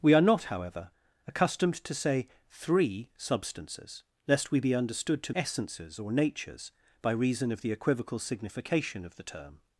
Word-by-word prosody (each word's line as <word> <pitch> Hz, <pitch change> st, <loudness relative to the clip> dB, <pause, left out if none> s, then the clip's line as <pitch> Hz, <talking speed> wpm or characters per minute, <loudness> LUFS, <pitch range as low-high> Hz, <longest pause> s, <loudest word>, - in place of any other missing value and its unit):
We 155 Hz, -1 st, +9 dB
are 155 Hz, -, +10 dB
not, 220 Hz, +5 st, +6 dB
however, 90 Hz, -1 st, -7 dB, 0.4 s
accustomed 180 Hz, -1 st, +2 dB
to -, -, -7 dB
say 140 Hz, -4 st, 0 dB, 0.2 s
Three 120 Hz, -, +1 dB
substances, -, -, -5 dB, 0.2 s
lest 140 Hz, 0 st, +3 dB
we 145 Hz, -, +5 dB
be 130 Hz, -1 st, +2 dB
understood 120 Hz, -2 st, -1 dB
to -, -, -4 dB
essences 80 Hz, +1 st, -4 dB
or 105 Hz, 0 st, -7 dB
natures, 145 Hz, +4 st, -1 dB, 0.3 s
by 115 Hz, -, +1 dB
reason 125 Hz, +1 st, +1 dB
of 110 Hz, -, -4 dB
the 115 Hz, -, -2 dB
equivocal 120 Hz, +1 st, -1 dB
signification 115 Hz, -, -3 dB
of 85 Hz, -, -15 dB
the -, -, -15 dB
term. 70 Hz, +1 st, -13 dB
125 Hz, 160 wpm, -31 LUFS, 110-150 Hz, 0.4 s, are